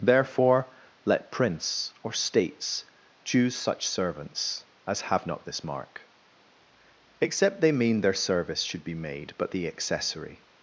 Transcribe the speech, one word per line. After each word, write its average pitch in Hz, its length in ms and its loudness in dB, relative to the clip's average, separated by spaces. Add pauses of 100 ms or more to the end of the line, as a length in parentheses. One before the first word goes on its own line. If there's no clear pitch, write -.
Therefore, 127 720 4 (320)
let - 260 2
prince, - 680 -2
or 113 100 -8
states, - 760 -2 (380)
choose 123 320 2
such - 320 -2
servants, - 800 -4 (220)
as 101 140 -2
have - 260 0
not - 180 -6
this - 180 -10
mark; - 460 -10 (1120)
except - 400 2
they 160 100 6
mean 117 300 2
their 95 120 4
service 85 500 0
should 82 200 -6
be 82 120 -8
made 73 420 -8
but - 160 -4
the 90 160 -2
accessory. - 760 -6 (200)